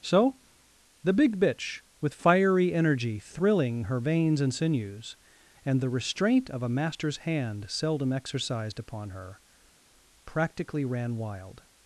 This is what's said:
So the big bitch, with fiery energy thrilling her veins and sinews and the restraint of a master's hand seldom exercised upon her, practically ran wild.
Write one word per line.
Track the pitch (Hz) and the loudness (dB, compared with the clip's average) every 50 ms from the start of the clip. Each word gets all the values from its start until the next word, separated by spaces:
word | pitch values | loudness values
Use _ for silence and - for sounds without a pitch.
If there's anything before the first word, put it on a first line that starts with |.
So | - - 175 190 233 269 262 - _ _ _ _ _ _ _ _ _ _ _ _ - | 0 4 4 4 4 4 0 -4 _ _ _ _ _ _ _ _ _ _ _ _ 0
the | - - | 2 4
big | 208 302 262 214 185 | 6 4 4 4 4
bitch, | 196 160 117 - - - - - _ _ _ _ | 2 2 2 0 -8 -10 -10 -12 _ _ _ _
with | - 147 - | -4 -4 -4
fiery | - - 170 175 190 196 190 190 185 180 180 165 | 2 4 6 6 6 6 4 4 4 4 2 2
energy | 170 165 156 147 123 120 117 107 101 | 2 4 4 2 2 0 -4 -4 -6
thrilling | - - - 151 180 208 214 185 139 120 117 117 113 | -10 -12 -6 0 2 2 4 4 2 0 0 -2 -2
her | 95 131 123 | -2 -2 -2
veins | 120 151 160 165 165 160 156 139 | 0 0 2 2 4 2 2 2
and | 143 131 123 | 2 0 0
sinews | - 160 165 156 123 107 98 101 107 113 - - _ _ - - - - - - - - | 0 0 0 0 0 -2 -4 -10 -12 -14 -16 -18 _ _ -20 -20 -20 -20 -20 -20 -8 -2
and | 139 135 131 | 0 0 0
the | 127 127 | 0 0
restraint | 123 127 120 - - - 190 220 254 254 254 - | -2 -2 -4 -4 -2 0 2 4 4 2 2 0
of | 139 123 123 | -6 -4 -4
a | 120 | -2
master's | 120 135 156 165 151 - - 151 143 | -2 -2 -2 -4 -4 -4 -4 -4 -4
hand | - - 165 165 151 127 113 104 101 104 - | -4 -4 -4 -2 -2 -2 -4 -6 -8 -8 -8
seldom | - - - 156 160 139 139 131 | -6 -4 -2 -2 -2 0 0 0
exercised | 131 135 - - - 131 - - 127 113 110 110 104 - | -2 -2 -4 -6 -6 -6 -4 -4 -4 -4 -4 -6 -8 -10
upon | 107 - - 107 104 101 | -12 -10 -10 -10 -10 -10
her, | 92 95 92 95 98 - _ _ _ _ _ _ _ _ _ _ _ _ _ _ _ _ _ | -10 -12 -12 -14 -16 -18 _ _ _ _ _ _ _ _ _ _ _ _ _ _ _ _ _
practically | - - 156 160 160 - - 165 - - 151 139 | -8 -2 -2 -2 -2 -2 -8 -8 -6 -4 -4 -2
ran | 123 127 123 120 120 117 | -2 -2 -2 -2 -4 -4
wild. | 110 113 107 101 95 92 98 113 - - _ _ _ _ | -4 -6 -6 -8 -10 -12 -16 -18 -20 -20 _ _ _ _